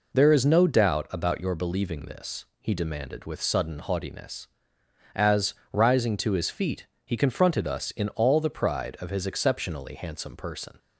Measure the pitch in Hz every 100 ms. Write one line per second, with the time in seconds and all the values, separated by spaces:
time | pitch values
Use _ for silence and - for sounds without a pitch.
0 | _ 127 147 151 131 160 180 120 101 76
1 | - 85 87 78 92 85 87 92 92 78
2 | 69 - - - - _ - 82 82 73
3 | 69 60 - 78 - 98 80 73 - 87
4 | 82 - - - - _ _ _ _ _
5 | _ - 104 104 98 - _ 101 117 131
6 | 117 104 110 95 - - 185 98 - _
7 | _ 113 135 - 185 127 78 67 - -
8 | 104 - 120 156 151 - 98 71 60 -
9 | 87 98 95 - 139 127 - 76 67 67
10 | 85 76 - - 87 76 - - _